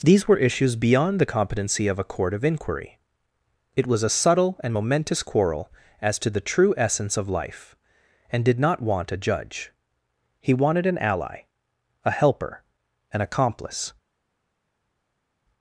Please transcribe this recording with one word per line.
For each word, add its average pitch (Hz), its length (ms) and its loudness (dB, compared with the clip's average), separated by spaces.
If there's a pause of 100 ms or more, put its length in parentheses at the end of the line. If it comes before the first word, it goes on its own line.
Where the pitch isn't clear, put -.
These 196 240 6
were 202 100 4
issues 127 380 2
beyond 131 460 2
the 147 60 2
competency 101 600 -2
of 98 120 -2
a 95 40 -4
court 92 300 -2
of 104 100 -6
inquiry: 143 540 -4 (760)
it 151 100 2
was 120 160 0
a 110 80 2
subtle 180 540 2
and 120 100 -4
momentous 131 500 -2
quarrel 87 520 -2 (260)
as 107 200 -2
to 113 100 -2
the 101 100 -2
true 185 380 2
essence 107 400 -2
of 98 100 -4
life, - 480 -8 (540)
and 117 160 -2
did 123 120 4
not 151 240 0
want 98 300 -2
a 92 60 -4
judge. 95 560 -6 (680)
He 131 140 2
wanted 156 320 0
an 180 140 0
ally, 95 480 -4 (580)
a 107 60 2
helper, - 520 -2 (480)
an 104 80 -2
accomplice. - 720 -4 (1700)